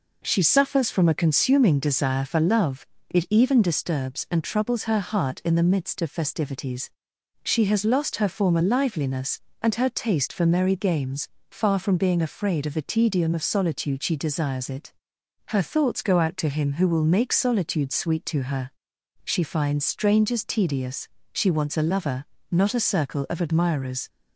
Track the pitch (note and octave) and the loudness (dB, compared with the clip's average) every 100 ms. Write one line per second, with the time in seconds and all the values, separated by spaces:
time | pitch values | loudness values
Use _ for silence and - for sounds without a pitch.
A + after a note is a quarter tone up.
0 | _ _ - - E3 C#4 C#4 C#4 B3 - | _ _ -4 0 2 2 2 0 0 2
1 | E3+ D#3 D#3+ D3+ - C#4 A3+ C#3+ D3 C#3 | 2 4 0 0 2 4 4 2 0 0
2 | C3+ C3+ C#3 E3 D#3+ A3+ E3 C3+ - - | 0 -2 -2 0 2 2 0 -4 -14 -20
3 | _ F3+ E3+ G#3+ B3 C4+ F3+ D#3+ - D3+ | _ -2 2 2 4 4 2 0 -2 -2
4 | C3 - - E3+ - G#3+ G#3+ A#3+ - G#3+ | -4 -8 -2 -2 0 -2 -2 -2 0 -2
5 | F3+ G#3 C3+ - F3 E3 F3 F#3+ - - | 0 -2 -2 -2 0 2 4 2 -2 -6
6 | D#3+ - D#3 - C#3 C3 C3 B2 - _ | -4 -2 -4 -2 -4 -4 -6 -6 -10 _
7 | _ _ _ _ - - G3+ G#3 G#3+ C4 | _ _ _ _ -4 0 2 2 2 0
8 | C#4+ - G3+ - F#3+ E3+ F3+ B3+ C#4 D#3+ | -2 -2 -2 2 2 2 2 2 0 -2
9 | C3+ C3 C3+ - - - A#3 A3 B3+ - | -2 -2 -6 -10 -14 -4 -4 0 -2 -2
10 | A#3+ E3 - - E3+ F3 F#3 F#3+ F#3+ D#3+ | -2 -2 -2 0 2 2 0 0 0 0
11 | C3 C3+ - - _ - G#3 G3 G3+ F3+ | -2 -6 -10 -16 _ -2 0 0 0 2
12 | F#3 F3 D#3+ - G#3 E3 D3 D3+ - A3+ | 2 2 -2 -2 -2 -2 -2 -4 -2 0
13 | A3+ F#3 D#3+ E3 - G3+ F3+ D3+ D3 C#3 | 2 2 0 -2 -2 0 0 -2 -4 -4
14 | - D#3 D#3+ C#3 C#3+ C3 B2 C3+ - _ | -2 -2 -2 -2 -2 -4 -6 -8 -10 _
15 | _ _ _ _ - G#3 E3 D#4 C#4 - | _ _ _ _ -4 -2 0 2 0 0
16 | - F3+ D#3+ - D3+ D3 C#3+ C#3+ F3+ E3 | 2 2 2 0 -2 0 -2 2 2 2
17 | D#3 F#3 B3 - B3+ A3+ E3 D#3+ C#3 - | 4 2 2 0 0 0 0 -2 -2 -4
18 | E3 D#3+ - D3 C3 C#3 C3 _ _ _ | -2 -2 -2 -4 -2 -4 -6 _ _ _
19 | _ _ - - D#3+ E3 D3 D3 - - | _ _ -6 -2 0 0 0 0 -2 0
20 | G#3 G#3+ G#3+ A#3+ - - F3 C3+ B2+ C3+ | 2 4 2 -2 -2 -2 0 0 -4 -8
21 | - - - - G3 D#3 D3 - D#3 F#3+ | -14 -20 -12 -2 0 2 0 0 0 0
22 | D3+ C3 - - _ E3+ G3+ A#3+ - F#3 | -2 -4 -8 -20 _ 0 2 0 0 0
23 | C#3+ C#3+ C#3 E3+ D#3+ D#3+ F3 D3 C3 B2+ | 0 -4 -4 -4 0 2 2 0 -4 -8
24 | - _ _ | -10 _ _